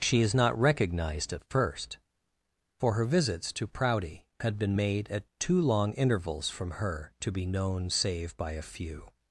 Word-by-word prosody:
She 115 +2 +5
is 110 -3 +3
not 120 -3 +4
recognized 90 - +2
at - - -9
first, - - 0 0.8
for 120 -3 +3
her 115 +1 +1
visits 135 - +1
to 115 - -4
Prouty 105 -9 -1 0.2
had 115 -3 -1
been 100 -2 +1
made 105 +1 0
at 105 0 -4
too 180 0 +3
long 105 -8 +3
intervals 90 - 0
from 90 -2 -6
her 80 -5 -5
to 115 - -2
be 95 -1 -4
known 95 -1 -2
save 85 -3 0
by 80 -5 -5
a 80 0 -7
few. 80 -2 -10
100 Hz, 175 wpm, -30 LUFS, 85-115 Hz, 0.8 s, She